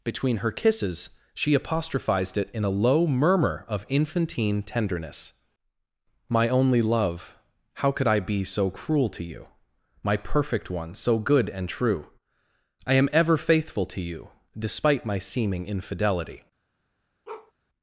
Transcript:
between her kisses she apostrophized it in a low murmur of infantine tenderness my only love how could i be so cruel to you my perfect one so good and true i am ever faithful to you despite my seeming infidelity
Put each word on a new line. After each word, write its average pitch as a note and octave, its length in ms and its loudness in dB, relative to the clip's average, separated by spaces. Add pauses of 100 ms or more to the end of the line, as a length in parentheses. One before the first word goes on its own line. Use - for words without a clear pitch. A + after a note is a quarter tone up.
between A#2+ 340 -2
her G#2+ 140 -2
kisses G#2+ 600 0 (220)
she - 200 0
apostrophized A#2+ 840 -2
it G2+ 140 0
in G#2+ 140 -2
a G2+ 40 2
low A#2+ 360 2
murmur D3 640 2
of G2+ 200 -4
infantine C3+ 760 0
tenderness F#2 720 -4 (920)
my A#2 220 2
only B2+ 320 4
love G#2+ 560 0 (380)
how C#3 160 0
could C3 160 -2
i G#2+ 120 2
be G2 240 -2
so G2 260 0
cruel C#3 400 0
to - 140 -8
you D#2+ 240 -12 (560)
my G#2 140 0
perfect - 520 0
one E2+ 260 -6
so A#2 240 0
good A2+ 300 2
and F#2 200 -6
true G2 380 -2 (800)
i C3 80 2
am C3+ 180 4
ever D#3+ 240 4
faithful D#3 480 2
to - 160 -8
you E2 280 -8 (280)
despite A#2+ 480 0
my G2+ 140 -2
seeming F#2+ 480 -2
infidelity F#2 760 -2 (1400)